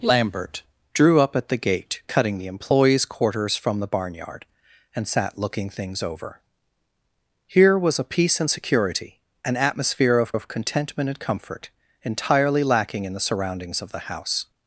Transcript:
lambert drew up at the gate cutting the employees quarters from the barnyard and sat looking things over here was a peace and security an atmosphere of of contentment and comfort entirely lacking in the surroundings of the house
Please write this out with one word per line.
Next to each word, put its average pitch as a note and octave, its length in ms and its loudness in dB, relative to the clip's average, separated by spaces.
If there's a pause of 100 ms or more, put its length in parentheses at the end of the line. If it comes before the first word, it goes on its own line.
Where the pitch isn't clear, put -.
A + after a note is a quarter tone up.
lambert A#2 600 0 (320)
drew D#3 240 8
up C#3 160 4
at B2+ 140 -2
the B2+ 80 0
gate - 500 -2
cutting G#2+ 320 0
the F#2 80 -8
employees C3+ 580 2
quarters G#2+ 500 -2
from G#2 240 -2
the G2+ 80 -4
barnyard F2 580 -8 (500)
and A2 120 -4
sat - 300 -2
looking G2+ 320 -6
things F#2+ 340 -8
over - 380 -10 (1040)
here G3 320 6
was F3 180 0
a - 60 -4
peace - 380 0
and D#3 100 -2
security - 720 -2 (240)
an B2 120 -2
atmosphere C3 600 2
of A#2 180 0
of - 180 -4
contentment C#3+ 600 -4
and C#3 100 -6
comfort - 520 -6 (320)
entirely C#3+ 600 2
lacking A2+ 420 0
in F#2+ 100 -6
the G2 60 -8
surroundings F#2 640 -4
of F#2 80 -12
the - 200 -10
house - 360 -6 (200)